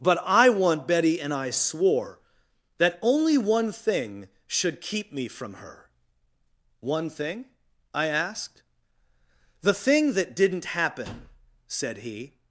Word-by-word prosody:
But 180 -1 +3
I 235 +7 +8
want 180 -8 +1
Betty 170 -1 +2
and 145 +1 -4
I 135 -2 -4
swore 385 - +1 0.6
that 175 0 +3
only 295 +6 +3
one 225 -2 +1
thing 110 - -4 0.2
should 175 -3 -1
keep 210 -3 -6
me 130 -3 -5
from 100 -2 -12
her." 95 -9 -20 0.9
"One 155 +6 -3
thing?" 165 - -7 0.5
I 155 +1 0
asked. 170 +8 -4 1.0
"The 205 - +4
thing 275 +8 +3
that 190 -4 -2
didn't 185 -2 +1
happen," 165 -2 -4 0.4
said - - -5
he. 120 +4 -12
175 Hz, 130 wpm, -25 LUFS, 145-220 Hz, 1.0 s, I